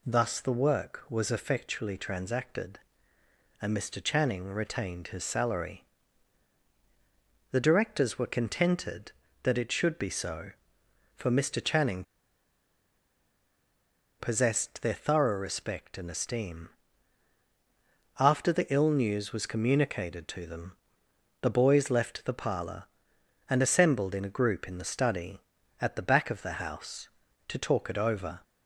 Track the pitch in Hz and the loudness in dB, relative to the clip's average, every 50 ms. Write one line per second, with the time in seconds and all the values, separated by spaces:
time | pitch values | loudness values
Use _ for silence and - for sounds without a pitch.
0 | _ 127 113 120 117 - - - - 135 123 120 135 151 139 95 - - - - | _ 4 4 4 4 2 -2 -4 -2 -2 0 2 2 2 2 0 -2 -6 -14 -18
1 | - - 117 113 107 - 120 104 - - 139 120 - - - - 117 104 98 92 | -12 -4 -2 -2 0 0 -2 -4 0 -2 -2 -2 -2 -6 -6 -4 -4 -4 -4 -6
2 | - - 98 92 92 98 117 127 - - _ - 92 92 101 - _ _ _ _ | -6 -6 -4 -4 -4 -4 -4 -4 -6 -6 _ -8 -8 -8 -12 -20 _ _ _ _
3 | _ _ _ _ _ _ _ _ _ _ _ _ - 104 107 104 - - - 101 | _ _ _ _ _ _ _ _ _ _ _ _ -2 -2 -2 -2 -2 -6 -10 -6
4 | - - - 151 156 131 101 90 92 98 98 107 107 - - - 107 92 90 87 | -4 0 2 2 2 2 0 -2 -6 -6 -4 -4 -4 -4 -4 -4 -4 -4 -6 -8
5 | 85 - - 90 - - - 117 120 120 107 87 82 85 87 - _ _ _ _ | -10 -10 -8 -8 -6 -4 -2 0 0 0 0 -2 -4 -6 -8 -16 _ _ _ _
6 | _ _ _ _ _ _ _ _ _ _ _ _ _ _ _ _ _ _ _ _ | _ _ _ _ _ _ _ _ _ _ _ _ _ _ _ _ _ _ _ _
7 | _ _ _ _ _ _ _ _ _ _ - 127 123 151 160 196 226 - - - | _ _ _ _ _ _ _ _ _ _ -2 2 6 6 6 6 4 2 2 0
8 | 139 113 - - 123 - - 123 120 110 - - 180 180 180 175 - - 87 - | 0 0 2 -4 -4 -2 0 -2 -2 -2 2 2 4 4 4 2 0 -8 -10 -10
9 | 107 - - _ _ _ _ _ - 127 120 123 117 - - - - 170 156 - | -14 -18 -20 _ _ _ _ _ 0 0 0 0 0 -2 -2 0 0 0 0 0
10 | - 92 - - - 90 80 82 85 98 - _ _ _ _ _ _ _ _ _ | -4 -4 -4 -6 -6 -6 -6 -8 -10 -14 -16 _ _ _ _ _ _ _ _ _
11 | _ _ _ - - 131 120 135 139 - - 120 - - - 156 151 120 92 92 | _ _ _ -4 0 2 2 2 0 0 -4 -4 -4 0 2 2 2 2 0 -4
12 | 92 _ _ _ _ _ _ _ _ _ _ _ _ _ _ _ _ _ _ _ | -8 _ _ _ _ _ _ _ _ _ _ _ _ _ _ _ _ _ _ _
13 | _ _ _ _ _ _ _ _ _ _ _ _ _ _ _ _ _ _ _ _ | _ _ _ _ _ _ _ _ _ _ _ _ _ _ _ _ _ _ _ _
14 | _ _ _ _ - - 117 104 131 117 107 - - - _ - - 117 104 - | _ _ _ _ -4 -2 2 2 2 2 2 0 -4 -6 _ -4 -2 -2 -2 -2
15 | - - 151 156 143 120 104 98 98 87 - - _ - 98 87 _ - - - | 0 2 2 4 4 2 0 -2 -4 -6 -6 -6 _ -6 -8 -8 _ -14 -12 -10
16 | 90 87 85 - - - 123 117 107 90 82 82 82 - _ _ _ _ _ _ | -8 -8 -6 -8 -6 -4 -4 -6 -4 -6 -8 -10 -14 -16 _ _ _ _ _ _
17 | _ _ _ _ _ _ _ _ _ _ _ _ _ _ _ _ _ _ _ _ | _ _ _ _ _ _ _ _ _ _ _ _ _ _ _ _ _ _ _ _
18 | _ _ _ - 135 143 151 - - 180 160 - 185 - 139 143 151 156 151 139 | _ _ _ 4 6 6 6 6 2 2 2 2 0 2 2 4 4 4 4 4
19 | 120 107 104 104 101 - - 110 - - - 110 110 120 135 143 143 - - - | 2 2 0 -2 -2 -4 -6 -6 -6 -4 -2 0 2 4 4 4 2 0 0 -6
20 | 92 87 82 87 82 - - 92 85 82 82 82 85 92 - _ _ _ _ _ | -4 -4 -6 -10 -12 -10 -10 -10 -10 -8 -10 -10 -10 -12 -14 _ _ _ _ _
21 | _ _ _ _ _ _ _ _ - 120 104 123 127 135 143 143 135 - 123 120 | _ _ _ _ _ _ _ _ -2 2 4 6 6 8 6 6 4 4 2 0
22 | 117 - - - - - 120 - - 117 95 87 87 87 87 92 - _ _ _ | 0 0 -6 -6 -6 -6 -6 -2 -2 -2 -2 -2 -4 -6 -8 -10 -12 _ _ _
23 | _ _ _ _ _ _ _ _ _ - 135 127 135 135 - - 180 165 135 110 | _ _ _ _ _ _ _ _ _ 0 2 2 4 4 6 6 6 6 4 2
24 | 98 95 95 98 98 98 - - 127 117 98 85 - - 92 90 87 - - - | 0 -2 -2 -4 -4 -4 0 2 2 2 2 0 -6 -10 -10 -8 -8 -8 -2 0
25 | 131 120 104 85 87 90 92 - _ _ _ _ _ _ _ _ 127 117 - - | 0 0 0 -2 -6 -8 -12 -16 _ _ _ _ _ _ _ _ -4 -4 -4 -4
26 | 92 - 131 143 - - 110 - - 92 80 - 92 78 76 - - - - - | 2 2 2 2 2 -2 -8 -6 -6 -8 -6 -4 -6 -6 -8 -8 -12 -14 -14 -14
27 | - - _ _ _ _ _ _ _ - - 131 - - 147 113 - - 101 104 | -16 -18 _ _ _ _ _ _ _ -8 -6 -6 0 2 2 2 2 -2 -2 0
28 | 107 113 110 95 92 80 87 90 _ _ _ _ _ | 0 0 0 -2 -4 -8 -10 -10 _ _ _ _ _